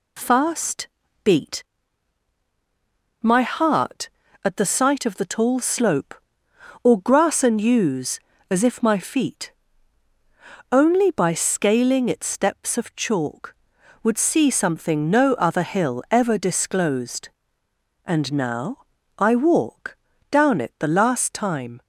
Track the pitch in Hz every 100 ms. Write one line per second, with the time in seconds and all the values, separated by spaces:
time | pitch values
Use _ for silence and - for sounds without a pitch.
0 | _ - - 247 320 320 - - - _
1 | _ _ - 160 - - _ _ _ _
2 | _ _ _ _ _ _ _ _ _ _
3 | _ _ 226 240 240 - 320 175 123 -
4 | - _ _ _ 196 - 190 - 262 285
5 | 226 - 196 - 233 254 - - 226 143
6 | - - _ _ _ _ - - 247 220
7 | - 277 330 - 247 220 220 247 165 131
8 | 131 - _ _ _ 185 240 - 226 208
9 | - 277 - _ - _ _ _ _ _
10 | _ _ _ _ - - _ 254 311 370
11 | 392 - 170 165 - - 202 226 254 262
12 | 240 - - - 196 - - - - -
13 | - 202 147 - - _ _ _ _ _
14 | 226 226 - 320 285 - 185 165 - 151
15 | 151 220 269 - 170 180 175 196 151 123
16 | - 233 240 214 190 - - 190 170 131
17 | 120 - - _ _ _ _ _ _ _
18 | - 160 135 143 123 117 147 277 _ _
19 | _ - 208 240 311 302 113 _ - _
20 | _ _ _ 285 294 190 117 _ 151 175
21 | 233 247 - - 208 151 123 117